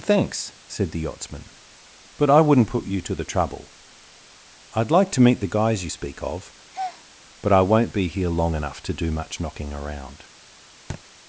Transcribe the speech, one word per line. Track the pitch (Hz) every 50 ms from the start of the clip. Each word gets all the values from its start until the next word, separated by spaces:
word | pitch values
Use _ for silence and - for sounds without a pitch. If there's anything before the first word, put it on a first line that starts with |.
| -
"Thanks," | - 208 196 98 69 - - - - - - -
said | - - - 98 82 82
the | 82
yachtsman, | 78 76 - - - - - 73 69 - - - - - - - - - - - - - -
"but | - 147 131
I | 143 156
wouldn't | 160 147 147 127 113 -
put | - 120 -
you | 95 98 95
to | 85 - 95
the | 78 80
trouble. | - - 95 85 73 - - - - - - - - - - - - - - - - - - - - - - - - -
I'd | 110 117 110
like | 156 180 196 196
to | - 127
meet | 123 120 123 -
the | 101 85 -
guys | 104 110 113 113 95 90
you | 80
speak | - - - 71 67 -
of, | - 69 78 95 - - - - - - - - 762 740 - - - - - - - - - -
but | - 98 98
I | 95
won't | 95 95 107 110 117 - -
be | 107 95
here | 85 82 95 92 87
long | 85 82 82 85 80
enough | 78 76 73 - -
to | - - 82
do | - 85 82
much | 78 78 78 - - -
knocking | 85 76 - - 76 73
around. | 73 71 71 73 73 71 67 69 69 - - - - - - - - - - - - - - - - - - - - - -